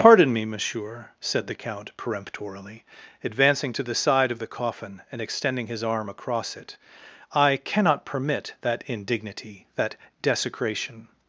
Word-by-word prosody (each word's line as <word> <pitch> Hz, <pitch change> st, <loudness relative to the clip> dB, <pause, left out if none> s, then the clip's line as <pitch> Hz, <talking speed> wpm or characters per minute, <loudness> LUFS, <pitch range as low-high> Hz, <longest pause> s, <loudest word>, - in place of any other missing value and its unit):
"Pardon 200 Hz, -, +11 dB
me, 110 Hz, -1 st, 0 dB
Monsieur," 110 Hz, +1 st, -5 dB
said -, -, 0 dB
the -, -, -5 dB
Count, -, -, -9 dB
peremptorily, 100 Hz, +2 st, -8 dB, 0.4 s
advancing 135 Hz, +3 st, +4 dB
to 135 Hz, -, -2 dB
the 120 Hz, -2 st, -4 dB
side 130 Hz, +1 st, +4 dB
of 120 Hz, -, -4 dB
the 115 Hz, -, -6 dB
coffin 105 Hz, -5 st, -6 dB
and -, -, -7 dB
extending 125 Hz, -3 st, -1 dB
his 115 Hz, -1 st, -5 dB
arm 110 Hz, -2 st, -1 dB
across 115 Hz, +2 st, -4 dB
it, -, -, -14 dB, 0.6 s
"I 145 Hz, -1 st, +6 dB
cannot 155 Hz, +1 st, +3 dB
permit 140 Hz, +1 st, -3 dB
that 120 Hz, -1 st, -1 dB
indignity 105 Hz, -3 st, -5 dB
that -, -, -1 dB, 0.2 s
desecration." 110 Hz, +2 st, -1 dB
115 Hz, 145 wpm, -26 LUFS, 110-135 Hz, 0.6 s, Pardon